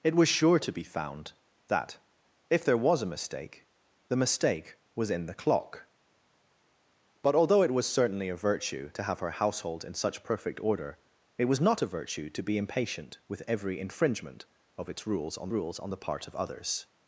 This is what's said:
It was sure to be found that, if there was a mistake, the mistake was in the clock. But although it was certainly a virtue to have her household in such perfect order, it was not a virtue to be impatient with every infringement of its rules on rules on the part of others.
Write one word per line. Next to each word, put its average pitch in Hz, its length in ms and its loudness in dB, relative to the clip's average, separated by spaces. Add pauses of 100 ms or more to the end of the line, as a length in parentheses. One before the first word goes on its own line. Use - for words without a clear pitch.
It 160 120 2
was 170 120 8
sure 165 300 6
to 120 140 0
be 87 120 -8
found 76 500 -8 (340)
that, - 320 -2 (500)
if 165 160 2
there 127 120 6
was 131 260 4
a 92 80 -4
mistake, - 560 -10 (420)
the 127 60 2
mistake 123 600 0 (180)
was 113 160 -2
in 87 160 -2
the 85 80 -10
clock. - 500 0 (1400)
But 139 140 4
although 170 260 8
it 143 120 4
was 127 120 4
certainly 98 420 2
a 92 80 -2
virtue 82 580 0
to 101 100 -6
have 98 160 -2
her 87 120 -2
household 85 520 -2
in 95 120 -10
such - 280 -4
perfect - 380 -4
order, 82 380 -2 (380)
it 123 100 2
was 131 120 2
not 208 240 4
a 113 40 0
virtue 78 420 -8
to 95 140 -6
be 104 140 -2
impatient 104 720 -4
with 98 180 -8
every 101 360 -4
infringement 95 640 -4 (320)
of 90 120 -8
its - 160 -10
rules 82 320 -4
on 90 120 -8
rules 90 300 -4
on 98 120 -10
the 95 80 -6
part - 320 -8
of - 80 -12
others. - 500 -6 (220)